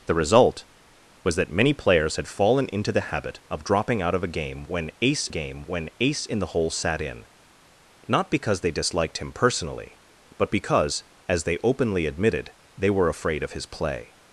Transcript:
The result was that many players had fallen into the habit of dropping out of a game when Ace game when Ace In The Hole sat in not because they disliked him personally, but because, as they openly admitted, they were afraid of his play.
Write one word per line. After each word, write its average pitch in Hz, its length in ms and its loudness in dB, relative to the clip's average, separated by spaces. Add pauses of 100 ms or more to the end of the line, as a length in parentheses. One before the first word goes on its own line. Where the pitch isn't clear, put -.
The 87 100 0
result 82 500 6 (580)
was 85 120 2
that 87 160 0
many 123 220 4
players 80 420 4
had 76 120 -4
fallen 123 460 2
into 104 180 -2
the 101 100 0
habit - 380 -8 (100)
of 78 140 -6
dropping 104 380 0
out 87 140 0
of 90 80 0
a 98 40 -4
game 73 400 -6
when 82 240 -4 (100)
Ace 139 260 0
game 71 400 -8
when 85 340 -6
Ace 139 260 0
In 113 140 -4
The 92 80 -2
Hole 80 240 0
sat 80 300 -2
in 60 240 -8 (840)
not 170 220 0
because 107 300 0
they 87 100 0
disliked 82 480 -2
him 73 120 -8
personally, 69 680 -2 (400)
but 101 120 2
because, 92 520 0 (260)
as 87 140 2
they 85 200 0
openly 110 440 2
admitted, 76 440 0 (260)
they 98 120 2
were 98 180 4
afraid 78 360 -2
of 71 100 -6
his 76 140 -8
play. 67 480 -6 (180)